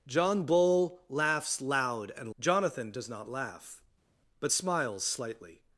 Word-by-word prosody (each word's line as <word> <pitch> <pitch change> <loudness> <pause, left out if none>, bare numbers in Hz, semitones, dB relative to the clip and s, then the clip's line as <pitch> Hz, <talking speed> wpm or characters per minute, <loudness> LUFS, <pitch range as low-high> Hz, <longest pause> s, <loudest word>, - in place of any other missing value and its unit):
John 180 +8 +2
Bull 180 +2 +4
laughs 155 +1 +1
loud 130 -5 -1
and; 110 -1 -12
Jonathan 175 - +1
does 120 -1 -8
not 110 -2 -11
laugh, 135 +2 -8 0.6
but - - 0
smiles 170 - +1
slightly. 115 -9 -5
140 Hz, 125 wpm, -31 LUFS, 120-175 Hz, 0.6 s, Bull